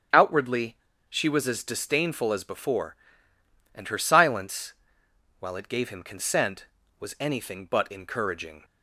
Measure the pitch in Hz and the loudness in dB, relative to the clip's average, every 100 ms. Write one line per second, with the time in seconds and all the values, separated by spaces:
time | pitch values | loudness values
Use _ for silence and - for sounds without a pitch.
0 | _ 151 196 156 127 123 113 _ _ _ | _ 6 8 4 0 -4 -4 _ _ _
1 | _ - 156 147 127 113 - 117 - 147 | _ -2 0 0 0 -4 -4 -6 -2 0
2 | 170 - 117 101 - 95 - 113 82 - | 0 -2 -2 -2 -4 -8 -2 -2 -2 -12
3 | _ _ _ _ _ _ _ - 98 104 | _ _ _ _ _ _ _ -16 -8 -4
4 | - 160 165 110 95 - - _ _ _ | 6 8 8 2 -6 -10 -12 _ _ _
5 | _ _ _ _ 92 92 104 120 123 95 | _ _ _ _ -8 -8 -4 -4 -4 -6
6 | - 95 - 175 110 98 - _ _ _ | -14 -8 0 2 2 -2 -20 _ _ _
7 | - - 147 127 - 95 92 113 - 95 | -14 -6 -4 -4 -6 -12 -2 0 0 -6
8 | 90 123 104 85 82 78 - _ | -8 -4 -2 -4 -10 -16 -20 _